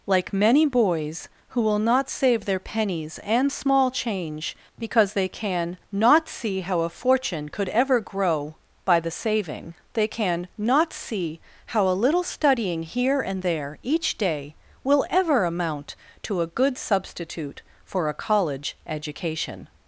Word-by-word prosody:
Like 190 0 +1
many 225 +10 +5
boys 175 - 0 0.2
who 245 - 0
will 215 -1 +2
not 245 +5 +2
save 240 -5 +2
their 195 -2 0
pennies 185 -7 -3
and 245 +6 +2
small 270 -2 +3
change 185 -11 -4 0.2
because 220 -3 +2
they 195 -2 +1
can 180 -4 -3
not 240 +11 +5
see 195 -5 -3
how 180 -2 -1
a 165 - 0
fortune 220 - 0
could 200 +3 -3
ever 250 +4 +3
grow 165 -8 -2 0.3
by 175 -3 +5
the 165 0 -5
saving, 190 -5 -3 0.2
they 215 -2 +2
can 180 -6 -2
not 265 +10 +3
see 170 -7 -4 0.3
how 205 -4 +2
a 185 0 +1
little 305 - +3
studying 235 - +1
here 250 - 0
and 190 -4 -4
there 155 -5 -2
each 320 +5 0
day 155 -7 -2 0.3
will 280 0 +4
ever 330 - +3
amount 165 -4 -3 0.3
to 195 -5 -2
a 165 - 0
good 255 +10 +1
substitute 170 - -3 0.2
for 180 -5 -2
a 150 - -1
college 150 -7 -1
education. 155 +1 -5
195 Hz, 150 wpm, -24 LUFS, 170-245 Hz, 0.3 s, many